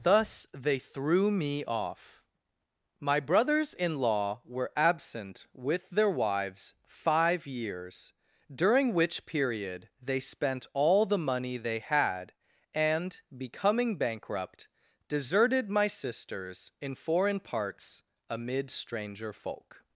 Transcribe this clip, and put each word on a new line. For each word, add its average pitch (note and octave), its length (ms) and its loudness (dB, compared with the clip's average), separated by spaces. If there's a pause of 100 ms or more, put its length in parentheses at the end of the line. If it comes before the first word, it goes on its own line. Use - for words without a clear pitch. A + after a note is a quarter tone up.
Thus G#3 500 4
they C#3 260 0
threw E3+ 520 2
me D3 340 -2
off. G2+ 580 -6 (760)
My C#3+ 200 0
brothers B3 540 2
in E3 260 0
law G#2+ 460 2
were B2 300 -4
absent D3 800 0
with C#3+ 360 -2
their G#3 200 2
wives G2 680 -2 (100)
five E3 640 0
years, G2 680 -8 (400)
during A3+ 400 4
which E3+ 320 2
period G#2+ 640 -2 (120)
they C3 180 -2
spent C3 540 -2
all F3 320 4
the G3 120 0
money B2+ 400 -2
they A2+ 220 -2
had G#2 540 0 (400)
and, D#3 460 0 (160)
becoming G#3 640 0
bankrupt, A2+ 680 -4 (400)
deserted G3+ 600 2
my G#3 180 2
sisters G2 920 -6
in C3+ 160 -6
foreign F#3+ 440 0
parts - 640 -6 (260)
amid B2 400 -4
stranger G#2 640 -6
folk. - 500 -10 (120)